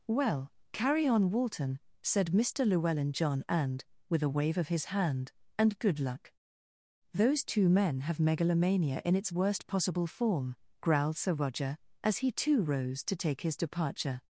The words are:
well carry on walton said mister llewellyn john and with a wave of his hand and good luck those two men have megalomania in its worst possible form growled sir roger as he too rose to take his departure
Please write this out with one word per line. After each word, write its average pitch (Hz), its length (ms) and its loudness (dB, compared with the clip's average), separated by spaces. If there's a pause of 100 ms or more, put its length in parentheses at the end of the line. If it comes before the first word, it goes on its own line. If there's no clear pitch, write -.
well 220 440 0 (200)
carry 294 360 0
on 208 240 4
walton 170 480 -2 (220)
said 175 320 0
mister 240 320 2
llewellyn 160 480 2
john 143 340 0
and 135 380 -2 (240)
with 151 140 2
a 147 60 2
wave 147 280 0
of 165 100 0
his 165 180 -2
hand 147 460 -2 (260)
and 214 220 2
good 170 200 2
luck 131 340 -4 (800)
those 254 300 2
two 190 260 2
men 175 320 2
have 151 180 -4
megalomania 165 880 2
in 175 100 2
its 196 160 -2
worst 190 360 -2
possible 175 400 -2
form 151 480 -2 (260)
growled 156 360 2
sir - 160 -2
roger 139 440 -4 (260)
as - 160 0
he 262 120 -2
too 294 320 0
rose 135 400 -2
to - 120 -4
take 151 260 -4
his 165 140 -2
departure 147 680 -4 (180)